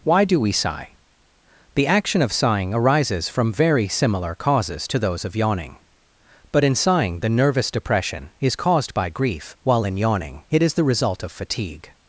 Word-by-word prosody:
Why 175 +5 +5
do 185 -4 +3
we 105 -5 +1
sigh? 95 - -2 0.8
The 140 - +3
action 195 0 +3
of 115 - -2
sighing 105 -7 +1
arises 115 - +2
from 115 -3 -1
very 150 -7 +3
similar 90 -2 -1
causes 140 0 -1
to 135 - -1
those 95 -7 -3
of - - -8
yawning. 110 -7 -2 0.8
But 145 - +4
in 135 -2 +4
sighing, 125 - +2
the 110 - -2
nervous 130 +1 +2
depression 70 - -3
is 130 -4 +1
caused 170 -8 0
by 90 -2 -2
grief; 95 - -4
while 120 -4 +3
in 95 -1 -4
yawning, 90 -10 -2
it 155 +1 +3
is 165 -2 +1
the 165 -3 +2
result 120 -7 0
of - - -9
fatigue. - - -7
115 Hz, 180 wpm, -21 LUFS, 95-145 Hz, 0.8 s, Why